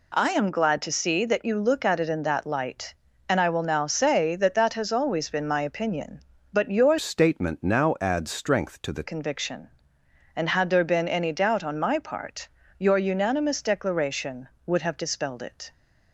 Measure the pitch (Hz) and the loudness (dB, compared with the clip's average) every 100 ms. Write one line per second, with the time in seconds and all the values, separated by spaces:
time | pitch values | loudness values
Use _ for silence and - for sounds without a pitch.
0 | _ - 247 359 196 170 160 151 - - | _ 0 2 2 0 4 4 2 -2 -4
1 | 180 165 233 226 226 214 208 277 208 170 | 0 0 0 0 0 0 0 2 2 0
2 | 160 156 151 143 151 143 127 - - - | 0 -2 0 -2 -2 -4 -4 -8 -16 -16
3 | _ _ - 185 175 165 165 156 151 - | _ _ -2 2 2 0 0 0 0 0
4 | 277 247 160 175 190 214 226 226 214 226 | 2 2 2 2 2 4 2 0 -2 0
5 | 285 170 147 151 151 147 147 - 220 156 | 0 -2 -2 -4 -2 -2 -2 -4 -4 -4
6 | - - - _ _ 202 202 202 262 320 | -6 -14 -20 _ _ -2 0 4 4 4
7 | - - 165 160 85 78 85 117 156 - | -2 2 2 4 -2 0 2 4 2 2
8 | 95 87 78 - - 127 76 - - 73 | 0 0 -2 -8 0 0 0 -8 -8 -8
9 | - 160 151 147 - - - _ _ _ | -8 -6 -6 -6 -8 -10 -16 _ _ _
10 | _ _ _ - 160 185 180 180 170 170 | _ _ _ -4 -2 0 4 2 4 0
11 | 170 175 165 156 202 220 160 151 170 302 | 2 -2 -2 0 0 0 -2 -2 -2 -2
12 | - - - - - _ - _ 196 196 | -4 -10 -10 -14 -16 _ -20 _ 2 4
13 | 190 185 202 285 294 277 - 196 196 170 | 2 0 0 2 0 -2 -2 -2 0 0
14 | 139 139 143 127 127 _ - 175 165 156 | 0 -2 -8 -10 -16 _ -2 0 0 -4
15 | 160 - 143 123 120 _ - _ _ _ | -6 -4 -6 -6 -12 _ -20 _ _ _
16 | _ | _